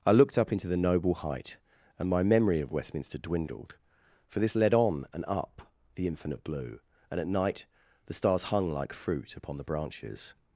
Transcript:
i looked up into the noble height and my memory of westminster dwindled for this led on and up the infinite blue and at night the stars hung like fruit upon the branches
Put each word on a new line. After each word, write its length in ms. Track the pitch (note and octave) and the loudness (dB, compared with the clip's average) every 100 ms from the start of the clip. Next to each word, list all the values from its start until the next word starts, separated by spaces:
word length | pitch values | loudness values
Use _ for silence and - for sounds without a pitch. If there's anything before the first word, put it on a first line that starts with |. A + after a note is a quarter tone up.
i 80 | - | 8
looked 220 | A2+ C#3 | 8 8
up 160 | - A2+ | 4 0
into 160 | G2+ F2 | -2 0
the 100 | F2+ | 2
noble 360 | F2+ F2+ F2+ | 4 4 2
height 440 | E2+ D#2+ C2 - - _ _ _ - | 0 -2 -6 -8 -12 _ _ _ -6
and 100 | F2+ | 0
my 140 | F2+ | 2
memory 360 | F#2+ A2+ G#2+ E2 | 4 4 4 0
of 120 | C#2 | 0
westminster 480 | D2+ - D2+ C2+ - | -4 -4 -8 -8 -10
dwindled 560 | - E2+ D2+ G#1+ - - _ _ _ _ _ | -4 -4 -4 -8 -14 -20 _ _ _ _ _
for 120 | G2+ | -2
this 160 | A2 | 0
led 180 | A2+ G#2+ | 2 4
on 320 | A#2 A2+ D2 C2 | 4 4 0 -6
and 100 | E2 - | -8 -4
up 440 | G2 - - - _ _ | -4 -4 -14 -20 _ _
the 140 | - F2+ | -6 -4
infinite 360 | D#2 D#2 C#2 | -4 -8 -8
blue 360 | - D2 A#1+ A1 _ _ _ | -6 -8 -8 -12 _ _ _
and 80 | F2 | -6
at 80 | E2 | -2
night 400 | G2 G2 - - _ _ _ - | 0 0 -2 -12 _ _ _ -10
the 60 | |
stars 300 | - G#2 F#2 | 0 2 2
hung 280 | - G#2 F2+ | 0 0 0
like 200 | D2 C#2 | -2 -6
fruit 440 | - - D2+ - - | -6 -4 -4 -6 -14
upon 200 | - C#2+ | -10 -10
the 60 | |
branches 680 | C#2 D2+ D2+ - G#1+ G#1 - - _ | -4 -4 -4 -10 -12 -12 -14 -18 _